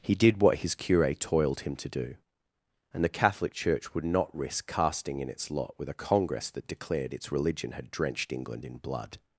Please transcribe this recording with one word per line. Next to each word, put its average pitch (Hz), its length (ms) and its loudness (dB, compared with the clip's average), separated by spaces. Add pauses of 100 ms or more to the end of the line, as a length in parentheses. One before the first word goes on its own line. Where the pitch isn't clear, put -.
He 101 140 2
did 107 260 6
what 101 180 8
his - 160 -2
curé 82 420 2
toiled 73 440 0
him 69 160 -4
to - 100 -10
do; 65 280 -6 (800)
and 82 100 0
the 82 60 2
Catholic - 440 2
Church - 400 0
would 80 100 -2
not 85 320 0
risk 71 320 -6
casting 76 520 -2
in 65 100 -6
its - 200 -10
lot 69 280 -4
with 69 100 -6
a 71 60 -8
Congress - 580 0
that - 160 -10
declared 67 460 -4
its - 180 -10
religion 71 400 0
had 65 200 -12
drenched 67 420 -4
England 64 320 -8
in 62 140 -12
blood. 62 420 -8 (180)